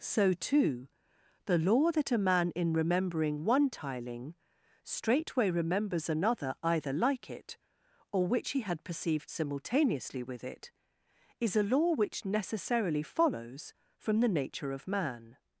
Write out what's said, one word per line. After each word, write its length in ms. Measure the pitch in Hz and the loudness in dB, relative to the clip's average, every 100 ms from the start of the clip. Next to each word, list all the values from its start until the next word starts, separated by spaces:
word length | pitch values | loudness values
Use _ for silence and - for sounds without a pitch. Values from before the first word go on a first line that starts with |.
So, 300 | - - 196 | -2 2 2
too, 560 | 180 - 294 196 123 127 _ _ _ _ _ | 2 2 4 4 0 -8 _ _ _ _ _
the 140 | - 170 | 0 2
law 320 | 165 240 330 | 4 4 4
that 200 | 320 - | 2 0
a 60 | 233 | 2
man 320 | 190 180 175 | 4 2 2
in 180 | 170 170 | 0 0
remembering 720 | 160 160 175 190 170 151 151 | 2 2 2 0 0 0 0
one 240 | 170 269 285 | 2 4 2
tiling, 640 | - 143 127 120 120 131 - _ _ _ _ | 0 -6 -6 -6 -8 -10 -14 _ _ _ _
straightway 680 | - - - 277 - - 202 | -12 -6 0 0 0 0 2
remembers 580 | 170 165 185 214 175 - | 2 0 0 0 -2 0
another 460 | 156 196 240 135 - | 0 2 0 -4 -2
either 280 | 165 165 143 | 0 0 -2
like 380 | 143 247 262 - | 0 0 -2 -8
it, 260 | 123 - - _ _ _ _ _ | -12 -12 -18 _ _ _ _ _
or 140 | 190 | -2
which 260 | 180 240 - | 0 0 0
he 100 | 277 | -4
had 220 | 202 170 | -2 -6
perceived 460 | - 170 170 156 - | -6 -4 0 0 -2
simultaneously 960 | - 151 143 - 269 285 139 - 131 | -4 -2 -4 -2 2 2 0 -4 -8
with 200 | 123 123 | -8 -8
it, 280 | 127 - - _ _ _ _ _ _ _ | -10 -12 -16 _ _ _ _ _ _ _
is 160 | 226 | 0
a 60 | 214 | 2
law 320 | 208 262 339 | 2 4 4
which 320 | 285 214 - | 2 0 -2
necessarily 760 | 190 208 190 214 - 240 196 147 | -2 -2 -2 -6 -2 0 2 0
follows 720 | 151 - 330 131 117 135 - _ _ _ | -2 2 2 2 -8 -14 -16 _ _ _
from 220 | - 214 | -2 2
the 60 | 240 | 4
nature 440 | 170 135 - 143 | 2 -2 -4 -6
of 160 | 135 - | -6 -4
man. 500 | 202 156 120 113 131 _ _ | -2 -2 -6 -14 -20 _ _